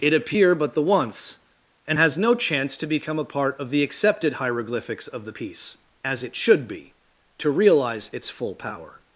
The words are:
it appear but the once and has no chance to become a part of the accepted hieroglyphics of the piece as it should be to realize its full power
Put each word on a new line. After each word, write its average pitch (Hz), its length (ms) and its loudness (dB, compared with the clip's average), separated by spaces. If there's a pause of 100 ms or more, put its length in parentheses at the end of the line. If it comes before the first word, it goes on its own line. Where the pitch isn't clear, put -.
it 151 140 2
appear 180 400 4
but 147 180 -2
the 156 80 2
once 151 560 0 (500)
and 156 120 -2
has 156 200 2
no 220 160 4
chance 165 440 -2
to 160 100 -4
become 156 320 -4
a 147 60 -4
part 139 340 -2
of 135 100 -8
the 143 140 2
accepted 160 520 2
hieroglyphics 120 760 -4
of 113 160 -10
the 110 80 -12
piece - 480 -8 (260)
as 135 180 -2
it 120 120 -10
should 165 320 4
be 85 260 -14 (460)
to 151 100 2
realize 139 640 4
its - 160 -6
full 107 240 -6
power 85 480 -12 (140)